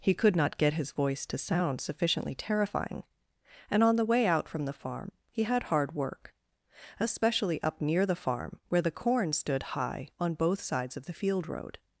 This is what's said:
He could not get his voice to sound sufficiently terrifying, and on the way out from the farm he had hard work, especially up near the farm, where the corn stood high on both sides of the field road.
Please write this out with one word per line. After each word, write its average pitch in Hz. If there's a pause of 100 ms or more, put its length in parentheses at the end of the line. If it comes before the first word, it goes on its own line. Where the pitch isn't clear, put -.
He 185
could 208
not 160
get 151
his 156
voice 139
to -
sound 160
sufficiently -
terrifying, - (680)
and 214
on 226
the 226
way 233
out 170
from 151
the 139
farm - (180)
he -
had 247
hard 147
work, - (680)
especially 220
up -
near 165
the 185
farm, - (100)
where 175
the 165
corn 233
stood 135 (140)
high 127 (100)
on 170
both 165
sides 127
of 131
the 175
field 190
road. - (240)